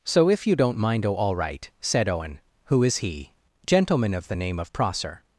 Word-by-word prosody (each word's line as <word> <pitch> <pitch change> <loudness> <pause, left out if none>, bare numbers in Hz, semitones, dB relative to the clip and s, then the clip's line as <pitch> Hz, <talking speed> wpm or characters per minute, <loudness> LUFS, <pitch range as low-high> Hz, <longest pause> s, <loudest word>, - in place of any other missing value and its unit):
So, 170 -1 +5
if 210 +3 +2
you 195 - +5
don't 125 -6 +2
mind' 110 0 0
'Oh, 100 -1 0
all 100 -2 0
right,' 80 -6 -6
said 110 -3 +1
Owen. 80 -5 -5 0.3
'Who 130 -3 +3
is 125 -2 +3
he?' 75 -9 -7 0.3
'Gentleman 175 - +3
of 90 -1 -6
the - - -5
name 90 -1 -4
of 85 - -8
Prosser.' - - -3
105 Hz, 210 wpm, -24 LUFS, 90-130 Hz, 0.3 s, So